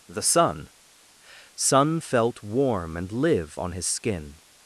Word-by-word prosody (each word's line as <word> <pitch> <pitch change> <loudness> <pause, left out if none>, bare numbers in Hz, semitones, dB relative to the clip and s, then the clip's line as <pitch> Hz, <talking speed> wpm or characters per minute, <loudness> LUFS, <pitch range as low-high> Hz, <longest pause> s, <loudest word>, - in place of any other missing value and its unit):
The - - -9
sun - - +3 0.8
sun 155 +5 +3
felt 120 -6 -1
warm 105 -7 -2
and 90 +3 -8
live 115 - -1
on 90 -1 -6
his 85 -1 -6
skin. 80 - -4
110 Hz, 130 wpm, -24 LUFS, 85-130 Hz, 0.8 s, sun